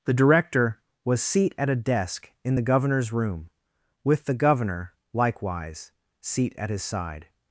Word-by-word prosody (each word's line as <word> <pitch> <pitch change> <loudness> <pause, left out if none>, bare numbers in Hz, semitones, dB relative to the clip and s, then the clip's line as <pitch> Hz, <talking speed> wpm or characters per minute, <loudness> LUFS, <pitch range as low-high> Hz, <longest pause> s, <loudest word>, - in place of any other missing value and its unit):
The 130 - +2
director 135 -4 +4 0.2
was 125 -1 +2
seat 195 -2 +2
at 140 0 0
a 135 - +2
desk 115 -6 -2
in 130 +1 +1
the 125 - +2
governor's 130 -1 +2
room, 100 -8 -3 0.5
with 150 +2 +2
the 140 - 0
governor 115 -10 +1 0.2
likewise 90 -9 -3 0.3
seat 125 -3 -1
at 105 +1 -5
his 100 -3 -4
side. 80 -3 -6
120 Hz, 150 wpm, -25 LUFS, 100-135 Hz, 0.5 s, director